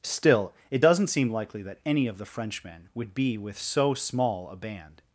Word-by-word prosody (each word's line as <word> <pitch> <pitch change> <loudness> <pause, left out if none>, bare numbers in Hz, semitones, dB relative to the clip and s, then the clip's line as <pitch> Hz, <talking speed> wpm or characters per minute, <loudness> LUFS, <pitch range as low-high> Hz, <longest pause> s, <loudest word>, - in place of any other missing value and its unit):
Still, - - +3 0.2
it 130 - -1
doesn't 175 +6 +6
seem 130 -5 +1
likely 105 -2 -6
that 100 0 -14
any 150 -4 +2
of 105 -4 -8
the 105 - -10
Frenchmen 95 -6 -10
would 115 -5 -9
be 130 -3 -1
with 100 -1 -11
so 140 +3 +1
small 125 -8 -2
a 95 - -15
band." 90 -6 -13
110 Hz, 200 wpm, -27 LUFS, 100-135 Hz, 0.2 s, doesn't